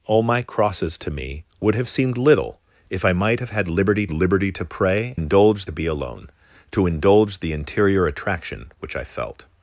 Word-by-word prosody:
All 110 Hz, +1 st, +3 dB
my 120 Hz, +1 st, +1 dB
crosses 90 Hz, -7 st, -1 dB
to -, -, -6 dB
me 70 Hz, +3 st, -9 dB
would 105 Hz, +2 st, +2 dB
have 125 Hz, -1 st, -2 dB
seemed 130 Hz, -2 st, +1 dB
little, 150 Hz, +5 st, +3 dB, 0.3 s
if 95 Hz, -, -6 dB
I 95 Hz, -, +5 dB
might 105 Hz, +6 st, +1 dB
have 125 Hz, -1 st, -7 dB
had 105 Hz, -4 st, -2 dB
liberty 100 Hz, +4 st, +1 dB
liberty 95 Hz, +5 st, +1 dB
to 90 Hz, -, -5 dB
pray 105 Hz, +8 st, -1 dB
indulge 100 Hz, +5 st, +3 dB
to -, -, -10 dB
be 80 Hz, -, -5 dB
alone, 70 Hz, -6 st, -6 dB, 0.4 s
to 95 Hz, -, +1 dB
indulge 100 Hz, +4 st, +3 dB
the 80 Hz, -2 st, -4 dB
interior 90 Hz, +6 st, +1 dB
attraction -, -, -5 dB
which -, -, -9 dB
I -, -, -5 dB
felt. -, -, -10 dB
100 Hz, 185 wpm, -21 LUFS, 85-110 Hz, 0.4 s, I